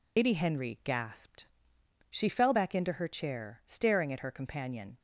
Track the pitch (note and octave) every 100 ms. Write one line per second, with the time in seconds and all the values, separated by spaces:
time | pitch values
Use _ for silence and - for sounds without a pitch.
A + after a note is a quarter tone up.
0 | _ A3+ A#3+ F3 E3+ D3 B2 A2 - B2
1 | A2+ - - - - _ _ _ _ _
2 | _ - G#3+ - B3 A3+ F#3 F#3+ F3+ D3+
3 | E3+ - D3+ B2 G#2+ A2+ - - A3+ G3+
4 | D3 C3 C3 - C3+ D3 C3 A#2+ G2 B2+